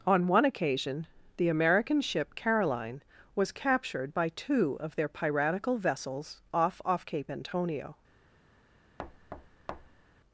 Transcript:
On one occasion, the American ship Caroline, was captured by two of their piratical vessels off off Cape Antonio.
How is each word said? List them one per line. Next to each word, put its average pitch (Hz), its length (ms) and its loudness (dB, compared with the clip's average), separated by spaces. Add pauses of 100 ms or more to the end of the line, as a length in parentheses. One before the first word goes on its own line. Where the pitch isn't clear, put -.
On 185 200 4
one 196 180 6
occasion, 147 600 -2 (320)
the 170 120 2
American 175 520 4
ship - 320 -2
Caroline, 143 680 0 (320)
was 196 160 0
captured 254 640 -2
by 165 160 0
two 202 500 0
of 156 160 -8
their 151 140 0
piratical 160 640 0
vessels 147 640 -4 (140)
off 170 320 2
off 180 180 0
Cape 147 260 -6
Antonio. 151 720 -6 (2250)